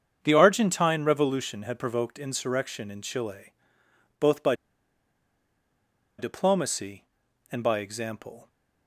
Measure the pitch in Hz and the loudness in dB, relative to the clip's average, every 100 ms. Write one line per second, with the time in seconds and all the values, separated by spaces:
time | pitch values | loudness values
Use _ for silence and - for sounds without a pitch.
0 | _ _ 151 151 190 202 208 - 170 160 | _ _ 2 8 8 6 0 2 0 2
1 | 151 143 143 135 - 107 107 120 127 120 | 0 2 2 0 -6 -10 -10 -6 -4 -2
2 | 117 - 139 127 131 127 131 - 104 101 | -4 -6 -8 -6 -2 -4 -4 -10 -12 -12
3 | - 131 110 98 - _ _ _ _ _ | -8 -6 -6 -10 -20 _ _ _ _ _
4 | _ _ 147 147 147 120 _ _ _ _ | _ _ 2 2 0 -2 _ _ _ _
5 | _ _ _ _ _ _ _ _ _ _ | _ _ _ _ _ _ _ _ _ _
6 | _ - 117 - 185 196 139 - 98 101 | _ -12 -10 0 2 2 0 -6 -8 -14
7 | _ _ _ _ _ 127 117 107 101 110 | _ _ _ _ _ -2 0 0 -2 -8
8 | 113 110 - 113 _ _ _ _ | -8 -8 -14 -18 _ _ _ _